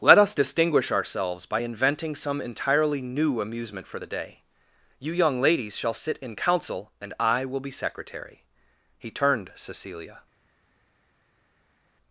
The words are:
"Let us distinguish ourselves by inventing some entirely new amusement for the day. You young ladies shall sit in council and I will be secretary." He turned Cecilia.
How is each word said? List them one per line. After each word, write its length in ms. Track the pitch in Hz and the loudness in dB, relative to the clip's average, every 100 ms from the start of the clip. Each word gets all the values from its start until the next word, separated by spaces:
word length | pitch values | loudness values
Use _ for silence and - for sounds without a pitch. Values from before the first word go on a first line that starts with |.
"Let 140 | 127 185 | 10 8
us 160 | 202 | 8
distinguish 600 | - 135 - 170 147 - | 2 0 2 4 4 2
ourselves 540 | 104 - 107 92 90 - | -2 0 -4 -2 -4 -4
by 140 | 110 | -4
inventing 560 | 120 110 135 147 160 | -4 0 0 0 -4
some 260 | 143 147 143 | -4 -4 -4
entirely 600 | 123 113 - 147 156 143 | -4 -4 2 2 2 0
new 400 | 127 131 156 120 | -2 0 0 0
amusement 440 | 107 117 113 101 | -2 -4 -6 -8
for 140 | 90 98 | -8 -10
the 100 | 90 | -6
day. 360 | 95 87 - _ _ _ _ _ _ | -6 -6 -14 _ _ _ _ _ _
You 160 | 139 | -4
young 260 | 175 165 127 | 2 2 4
ladies 340 | 135 165 107 | 2 2 -2
shall 200 | - 117 | -4 -4
sit 240 | 113 - - | -2 -6 -6
in 180 | 123 107 | -8 -4
council 560 | - 180 - 95 104 _ | 0 0 0 -8 -8 _
and 140 | 101 - | -12 -2
I 280 | 113 123 131 | 0 2 0
will 140 | 131 | -4
be 100 | 135 | -6
secretary." 760 | - 90 - 78 78 - - _ _ _ _ _ _ | -6 -6 -6 -10 -10 -12 -18 _ _ _ _ _ _
He 120 | 117 | -12
turned 420 | - 143 127 95 - | 0 2 2 -4 -12
Cecilia. 640 | - 92 98 87 82 107 _ _ _ _ _ _ _ _ _ _ _ _ _ _ _ _ _ _ _ | -10 -10 -8 -10 -12 -16 _ _ _ _ _ _ _ _ _ _ _ _ _ _ _ _ _ _ _